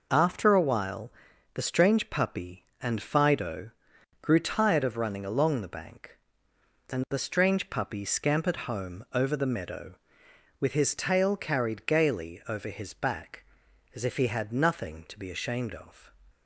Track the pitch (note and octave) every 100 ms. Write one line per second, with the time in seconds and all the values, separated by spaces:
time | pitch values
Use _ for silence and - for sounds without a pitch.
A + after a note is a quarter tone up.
0 | _ C#3 F3 - G#3+ G3 D3 A2+ F#2+ G2
1 | A2+ - - _ _ - - - F#3 A3
2 | - - A#2 - F2+ F#2 _ _ B2 A2
3 | - D3 D3 C#3 F2 E2 A2 _ _ _
4 | _ _ - D#3+ E3 - G#3+ D#3+ C3 A2
5 | A2+ G2 G2 A#2 D#3+ C3+ F2+ E2 F2 -
6 | - - _ _ _ _ _ _ - C3
7 | C3 C#3 - - F#3 F#3+ - - G2 G2+
8 | G2 - D3 D3+ E3+ E3 - G#2+ F#2 F2+
9 | - B2+ C3+ C#3+ C3+ A2 F2 E2+ E2+ -
10 | _ _ - - _ _ C3+ D3+ C#3+ -
11 | - F#3 F#3+ G3+ - C#3+ A#2 G#2+ - D#3
12 | D#3 G2+ E2 F2 - G#2+ A2 F#2+ G2 -
13 | C3+ F2 - - _ _ _ _ _ -
14 | A#2+ - A#2+ A2+ G#2+ B2 E3 - E2+ D#2
15 | D#2+ - F#2+ E2+ - A#2+ A#2+ - - -
16 | - _ - _